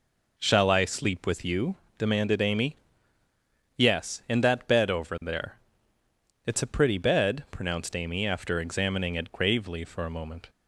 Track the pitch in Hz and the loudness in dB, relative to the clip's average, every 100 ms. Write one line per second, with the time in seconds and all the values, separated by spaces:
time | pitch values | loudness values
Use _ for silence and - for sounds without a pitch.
0 | _ _ _ _ - 107 98 95 92 - | _ _ _ _ 4 4 6 4 2 0
1 | - 92 - 87 90 90 143 190 _ _ | -2 -2 -4 -4 -2 -2 -2 -4 _ _
2 | 110 107 104 104 104 104 135 - _ _ | 0 0 2 2 2 2 -2 -6 _ _
3 | _ _ _ _ _ _ _ - 123 90 | _ _ _ _ _ _ _ 4 4 4
4 | - - - 120 123 123 - 117 104 90 | -4 -12 -2 2 4 2 2 2 4 -2
5 | 80 85 85 82 - - _ _ _ _ | -4 -8 -4 -6 -6 -14 _ _ _ _
6 | _ _ _ _ - - 139 - 143 95 | _ _ _ _ -6 -4 -4 0 0 2
7 | 95 175 101 131 - - 90 85 - 87 | 2 2 0 -2 -10 -6 -4 -4 -4 -6
8 | 85 87 104 90 - 85 82 95 98 95 | -4 -2 -2 -4 -2 -4 -2 -2 -2 0
9 | 90 85 82 - 92 117 95 82 82 - | -2 -4 -8 -2 0 0 -2 -8 -8 -8
10 | 82 82 80 85 - _ | -6 -6 -8 -12 -16 _